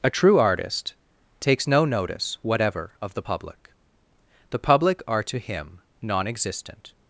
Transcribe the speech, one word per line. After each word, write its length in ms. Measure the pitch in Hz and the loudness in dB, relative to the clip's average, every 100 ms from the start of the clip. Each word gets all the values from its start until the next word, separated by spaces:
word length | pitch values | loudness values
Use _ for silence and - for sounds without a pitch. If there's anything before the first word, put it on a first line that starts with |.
A 60 | 131 | 0
true 300 | - 185 196 | 4 6 6
artist 560 | 110 92 - - - _ _ _ _ _ | 4 2 -4 -8 -10 _ _ _ _ _
takes 280 | 143 135 - | 0 0 4
no 180 | 143 | 2
notice 540 | 156 113 90 - - - | 2 0 -4 -6 -8 -6
whatever 520 | 110 110 107 85 80 _ | -2 0 0 -2 -10 _
of 140 | 104 | -8
the 80 | - | -8
public. 500 | - 87 - - - _ _ _ _ _ _ _ _ | -6 -6 -6 -16 -20 _ _ _ _ _ _ _ _
The 80 | 123 | -6
public 440 | - 143 175 185 - | 4 4 4 0 -2
are 160 | 110 | -4
to 140 | - 127 | -2 -8
him 420 | - 90 78 90 _ _ | -6 -8 -8 -18 _ _
non 260 | 113 95 98 | -4 -2 -2
existent. 640 | 117 101 - - - - _ | -4 -6 -6 -12 -20 -20 _